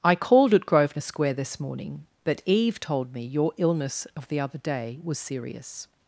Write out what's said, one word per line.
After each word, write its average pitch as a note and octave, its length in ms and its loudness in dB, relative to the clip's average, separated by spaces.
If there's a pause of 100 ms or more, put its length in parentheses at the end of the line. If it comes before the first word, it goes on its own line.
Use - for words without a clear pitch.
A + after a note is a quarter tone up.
I F3 120 6
called B3 400 6
at F#3 100 4
Grosvenor D3 360 4
Square C#3+ 340 -2
this C3+ 240 -8
morning, C#3 480 -10 (160)
but D3 240 -2
Eve A3 320 2
told C3 340 -4
me B2 100 -10
your D3 340 0
illness E3 500 0 (100)
of C#3 120 -12
the D3 100 -2
other C#3 180 -6
day B2+ 460 -6
was E3 160 -4
serious. - 720 -10 (180)